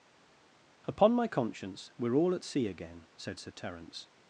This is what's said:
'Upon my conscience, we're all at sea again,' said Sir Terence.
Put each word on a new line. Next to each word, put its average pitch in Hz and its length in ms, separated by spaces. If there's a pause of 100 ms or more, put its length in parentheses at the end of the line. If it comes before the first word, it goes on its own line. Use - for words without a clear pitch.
(880)
'Upon 202 260
my 240 140
conscience, 107 720
we're 120 180
all 175 200
at - 80
sea 196 240
again,' 85 480
said - 240
Sir - 140
Terence. 87 580 (200)